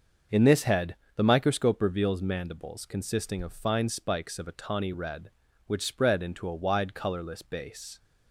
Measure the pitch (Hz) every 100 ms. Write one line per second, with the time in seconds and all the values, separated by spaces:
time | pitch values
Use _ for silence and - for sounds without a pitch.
0 | _ _ _ 107 123 147 120 95 87 -
1 | _ - 107 127 147 - 123 107 101 92
2 | 101 92 95 92 85 80 76 78 - 98
3 | - 110 - 98 87 - 110 113 113 -
4 | - 87 82 - 85 - - 101 98 90
5 | 85 76 87 _ _ _ - 104 - -
6 | 131 95 87 85 92 82 92 101 95 -
7 | 101 87 82 80 - 87 71 - - -
8 | _ _ _